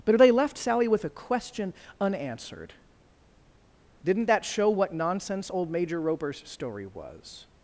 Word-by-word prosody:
But 220 +1 +6
they 255 0 +11
left 280 +3 +2
Sally 235 -1 +2
with 215 -2 +2
a - - -4
question 240 -6 -5 0.3
unanswered. 190 - -5 1.3
Didn't 195 +6 +1
that 220 -4 +4
show 210 -1 +2
what 195 -3 +1
nonsense 185 +4 -3
old 180 -3 -2
Major 170 0 -2
Roper's 160 -3 -3
story 100 -5 -9
was? 95 - -16
195 Hz, 140 wpm, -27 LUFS, 165-225 Hz, 1.3 s, they